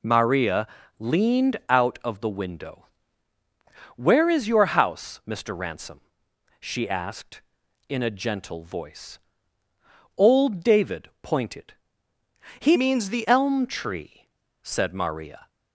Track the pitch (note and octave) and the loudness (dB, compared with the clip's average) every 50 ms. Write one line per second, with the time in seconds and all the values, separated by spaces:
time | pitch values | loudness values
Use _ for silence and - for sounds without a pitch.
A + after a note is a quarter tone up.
0 | - A2+ A#2 A#2 A#2 A#2 C3+ C#3 B2+ G#2 F#2 G2+ A2 - - - - _ _ _ | 0 2 2 2 4 4 2 2 2 2 0 0 -2 -4 -12 -20 -20 _ _ _
1 | A2 A#2 C#3+ F3+ G#3+ A#3 B3 B3+ C4 C4+ B3 - _ - B2+ B2+ B2 B2 - - | -4 -2 0 0 2 2 2 2 2 0 -2 -4 _ 2 2 4 4 2 -2 -4
2 | - - G#2+ G2+ A2+ A2 G2+ G2 F#2+ F2+ F2 D#2 D#2 D#2 D#2+ _ _ _ _ _ | -6 -6 -6 -4 -6 -6 -4 -4 -6 -6 -6 -10 -12 -16 -16 _ _ _ _ _
3 | _ _ _ _ _ _ _ _ _ _ _ _ _ _ _ - - - _ - | _ _ _ _ _ _ _ _ _ _ _ _ _ _ _ -20 -20 -20 _ -2
4 | B2 D3 A3 D4+ E4 E4+ E4+ D4+ G#3+ G#3 A#3 G#3+ G3+ F3 - - A#2+ F#2 D#2+ - | 2 4 4 4 4 2 0 0 0 2 4 4 4 4 4 2 2 2 0 -8
5 | - - - - _ - A2 - - - G2 E2+ F#2 E2+ D#2+ D#2+ - - D2+ - | -14 -18 -18 -16 _ -8 -8 -8 -6 -8 -8 -6 -6 -8 -8 -10 -14 -18 -18 -20
6 | _ _ _ _ _ _ _ _ _ _ _ _ - - - B2 A2+ F#2+ G2 F2+ | _ _ _ _ _ _ _ _ _ _ _ _ -14 -10 -6 -6 -4 -2 -2 -4
7 | F2 F#2+ A2 - - _ - - _ _ _ _ _ _ _ _ _ _ C#3+ B2+ | -4 -6 -8 -12 -18 _ -20 -20 _ _ _ _ _ _ _ _ _ _ -4 -2
8 | B2 A#2 G#2+ F#2+ - A#2 G#2+ G2 - - F2 E2 E2 E2+ - F2 D#2 D2+ - - | -2 -2 -4 -4 -4 -4 -4 -4 -6 -10 -12 -12 -10 -8 -8 -8 -8 -8 -14 -20
9 | - - - _ _ _ _ _ _ _ _ _ _ _ _ _ _ _ _ _ | -20 -20 -20 _ _ _ _ _ _ _ _ _ _ _ _ _ _ _ _ _
10 | _ _ _ - G3 A3+ C4 C4+ C#4 C#4 G#3 F3 E3 A#3+ G#3+ G#3+ F#3 A2 F#2 D#2+ | _ _ _ 4 6 6 6 6 4 2 -2 -2 2 4 4 4 4 0 -6 -10
11 | - - _ _ - - D#3+ C3+ A#2+ G#2 - - _ - - _ _ _ _ _ | -10 -18 _ _ -6 -2 -2 -2 -2 -4 -8 -16 _ -20 -20 _ _ _ _ _
12 | _ _ _ _ _ _ _ _ _ - - - - - B3 B3 C4 C4 C4 B3 | _ _ _ _ _ _ _ _ _ -20 -20 -2 2 4 4 4 4 2 2 0
13 | G#3 F#3+ G#3+ A#3+ A3 - A#3+ C4 C#4 C#4 C#4 C4+ B3+ B3 - - - A2 F#2+ E2 | 0 -2 -4 -4 2 2 2 2 4 0 0 -2 -2 -4 -6 -8 -6 -6 -6 -6
14 | D2 - _ _ _ _ _ _ _ _ _ _ _ - - - G2 F2 F2 G2 | -8 -12 _ _ _ _ _ _ _ _ _ _ _ -8 -2 -2 -2 -2 -2 -4
15 | F2+ D#2+ D#2 D#2+ D#2 D2 - - - _ _ _ _ _ | -4 -4 -4 -6 -10 -12 -16 -20 -20 _ _ _ _ _